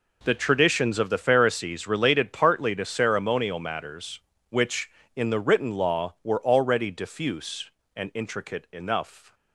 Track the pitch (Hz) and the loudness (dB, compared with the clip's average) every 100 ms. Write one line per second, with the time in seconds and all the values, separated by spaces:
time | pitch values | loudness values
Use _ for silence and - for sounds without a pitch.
0 | _ _ - 120 - 135 165 - 120 107 | _ _ -2 -2 2 4 4 4 0 0
1 | 98 98 - 127 117 - 87 85 - 104 | 0 0 4 4 4 2 -8 -8 -4 2
2 | 123 143 113 - 156 170 127 98 92 - | 4 4 0 2 2 2 -2 -4 -4 0
3 | 120 104 101 123 110 87 82 80 80 80 | 2 2 0 0 -2 -4 -6 -8 -10 -14
4 | - - _ _ _ 123 120 - - _ | -14 -16 _ _ _ 0 0 -2 -8 _
5 | _ - 117 110 104 147 135 98 92 85 | _ -4 -2 0 2 2 2 -2 -2 -2
6 | 87 _ 113 107 123 127 127 120 110 87 | -4 _ -2 0 4 4 4 0 0 -6
7 | 92 - 160 82 - - - _ _ - | -10 -4 -4 -4 -8 -12 -14 _ _ -10
8 | 98 113 110 104 - 90 _ 87 90 110 | -8 -6 -6 -8 -8 -12 _ -12 -4 -4
9 | - - _ _ _ | -4 -16 _ _ _